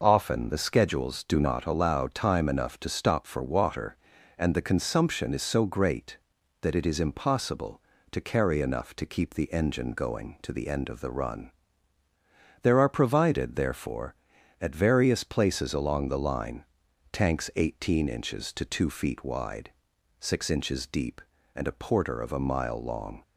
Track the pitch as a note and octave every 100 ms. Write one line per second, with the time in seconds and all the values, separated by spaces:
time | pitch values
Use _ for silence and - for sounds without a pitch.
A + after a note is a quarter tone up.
0 | G#2 G#2 - A#1+ A#1 D#2 - B2 G2 C#2+
1 | C2 B1+ - D#2 C#2 B1 E2+ D#2+ E2+ D2
2 | C2 - G#2+ F2+ D2+ C2+ B1 - - -
3 | - D#2+ - - C2 F2 F2+ - G#1+ -
4 | _ - - - F2 F2 - F#2 - E3
5 | E3 - - C#2 - A#2 G#2 G2 F#2+ B1
6 | - - _ _ _ _ E2+ E2 E2 D2+
7 | D#2 - C#3 C3+ - D2+ G#1 - _ _
8 | _ - - A#2+ G2+ D2+ C2+ B1+ - -
9 | - - F2 - D2+ E2 D#2 C2+ B1 A1
10 | A#1+ A1 A1 - - - A1+ C#2+ B1+ A#1
11 | C2 B1+ B1+ A1+ A#1 _ _ _ _ _
12 | _ _ _ _ - _ B2 B2+ C#3 -
13 | B2+ D3 E3+ D2 B1 C2 C2 B1+ - A1+
14 | C2 _ _ _ _ _ E2+ D2 G#2 B2+
15 | B2+ A2+ - - G2 - C2 C#2+ D2 C#2+
16 | C#2 C#2 C#2+ C2 A1+ A#1 - _ _ _
17 | _ - F#2+ D#2 - - D#2 _ - D#2+
18 | D2 A#1 - G#1 - - - - D#2+ -
19 | D2 A#1 C2+ B1+ A1 G#1+ - _ _ _
20 | _ _ - E2+ - C#2+ - C2 B1+ D#2
21 | A#1+ - - _ _ - C#2 - - A2
22 | D#2+ A#1 A#1 C#2 C2+ C2 A#1+ A1+ A#1 A1+
23 | G1+ G#1 _